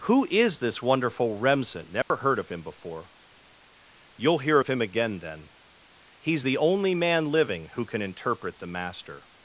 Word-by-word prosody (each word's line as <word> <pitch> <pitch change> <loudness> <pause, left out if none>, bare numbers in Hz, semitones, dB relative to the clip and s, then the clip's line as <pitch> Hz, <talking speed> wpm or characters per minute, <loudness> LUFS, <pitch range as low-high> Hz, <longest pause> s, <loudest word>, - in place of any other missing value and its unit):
"Who 255 +6 +5
is 215 -4 +4
this 120 -3 -2
wonderful 125 -3 +1
Remsen? 130 +2 0
Never - - 0
heard 135 +2 +1
of - - -8
him 85 -2 -9
before." 80 0 -13 1.0
"You'll 160 +2 +2
hear 150 +2 +5
of 135 - +3
him 130 -2 -1
again, 115 -1 -1
then. 80 -2 -13 0.7
He's 155 -4 -1
the 135 +1 +1
only 190 +4 +3
man 170 -3 +2
living 120 - +1
who 120 -2 -4
can 115 -2 -5
interpret 95 -2 -5
the - - -11
master." 90 0 -9
130 Hz, 165 wpm, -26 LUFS, 105-155 Hz, 1.0 s, Who